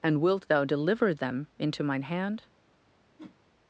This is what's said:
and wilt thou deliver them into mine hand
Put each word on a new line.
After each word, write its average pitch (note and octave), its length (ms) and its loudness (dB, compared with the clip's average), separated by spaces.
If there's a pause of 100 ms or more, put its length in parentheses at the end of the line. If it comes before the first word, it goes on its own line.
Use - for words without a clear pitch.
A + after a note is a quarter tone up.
and D#3 160 2
wilt F#3 280 2
thou D3 180 4
deliver E3 480 0
them C3 340 -4 (100)
into D3+ 260 -2
mine C3+ 200 -2
hand F#3 400 -6 (1300)